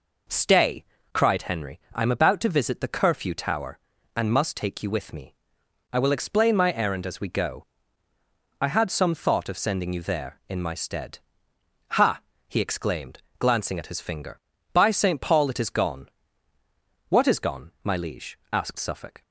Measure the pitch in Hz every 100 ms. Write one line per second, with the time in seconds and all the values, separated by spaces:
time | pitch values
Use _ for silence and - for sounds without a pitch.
0 | _ _ _ - - 185 101 65 _ _
1 | _ - 131 95 - 87 71 - _ -
2 | 117 120 160 196 226 156 127 123 - -
3 | 185 156 92 80 - 78 67 - _ _
4 | _ - 110 123 160 - 104 - 104 104
5 | - 78 65 _ _ _ _ _ _ 131
6 | 139 139 - 208 226 208 180 123 104 95
7 | 92 - 98 - 82 65 _ _ _ _
8 | _ _ _ _ _ _ 139 175 220 -
9 | 180 165 - 104 - 92 - 95 90 90
10 | 87 85 65 - _ 92 87 82 - 80
11 | 62 - _ _ _ _ _ _ _ -
12 | 180 - _ _ _ 117 98 - 107 85
13 | 65 - _ _ 123 117 - 90 - -
14 | - 78 67 - _ _ _ 175 214 208
15 | 196 147 - 160 143 120 113 - 90 67
16 | - _ _ _ _ _ _ _ _ _
17 | _ 226 269 147 85 69 78 _ 104 90
18 | 85 60 - - _ 104 - - - 76
19 | - - _